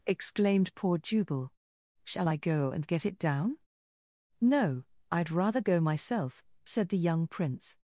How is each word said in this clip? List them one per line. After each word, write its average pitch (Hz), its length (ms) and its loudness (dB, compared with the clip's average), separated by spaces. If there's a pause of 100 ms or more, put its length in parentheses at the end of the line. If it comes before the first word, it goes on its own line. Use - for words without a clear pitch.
exclaimed 196 680 2
poor 180 220 0
Jubal; 160 540 -4 (520)
"shall 180 260 -2
I 156 100 2
go 147 360 -2
and 151 140 -6
get 170 200 -2
it 190 120 -4
down?" 165 400 -2 (840)
"No, 233 420 2 (260)
I'd 170 220 0
rather 208 300 0
go 180 180 2
myself," 156 640 -2 (220)
said 202 240 -2
the 196 80 0
young 165 300 0
Prince. - 500 -4 (180)